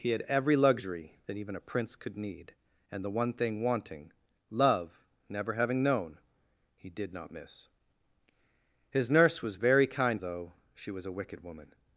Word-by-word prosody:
He 120 - -1
had 115 -1 0
every 140 +2 +3
luxury 95 - +2
that 100 - -7
even 105 -1 -8
a - - -13
prince 120 -3 -3
could 100 - -11
need, 95 -5 -10 0.3
and 100 -1 -8
the 100 +1 -5
one 120 +1 0
thing 115 -3 -2
wanting, 105 -11 -3 0.4
love, 110 -8 +2 0.2
never 105 +2 -4
having 120 +3 +1
known, 110 - 0 0.6
he 95 - -16
did 95 0 -8
not 85 -5 -11
miss. - - -14 1.2
His 135 -1 0
nurse 165 +1 +7
was 105 -5 -5
very 130 +6 +6
kind 125 -5 0
though 85 -1 -8 0.2
she - - -11
was 95 -2 -9
a 95 - -7
wicked 95 -4 -10
woman. 80 -4 -16
105 Hz, 170 wpm, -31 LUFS, 90-125 Hz, 1.2 s, nurse